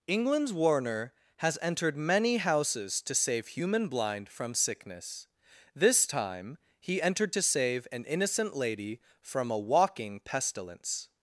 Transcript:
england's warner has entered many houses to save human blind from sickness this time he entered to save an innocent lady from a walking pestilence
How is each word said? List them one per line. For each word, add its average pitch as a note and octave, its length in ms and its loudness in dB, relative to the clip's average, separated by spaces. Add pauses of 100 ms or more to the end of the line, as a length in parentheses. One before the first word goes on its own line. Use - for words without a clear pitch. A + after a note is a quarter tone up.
england's B3+ 440 2
warner C3 600 2 (240)
has D#3+ 240 0
entered E3 340 0
many G3+ 420 2
houses D3+ 640 0
to - 140 -4
save A#2 320 0
human G3+ 400 0
blind G#2+ 420 -2
from A#2+ 240 -6
sickness - 720 -4 (480)
this G#3+ 300 6
time G2+ 520 -4 (220)
he F3+ 220 -2
entered F#3 320 0
to G3 80 0
save B2 500 0
an A#2+ 140 -8
innocent G3 500 -2
lady A2 460 -4 (200)
from B2 300 -2
a A2 80 0
walking A2 640 2
pestilence - 880 -6 (140)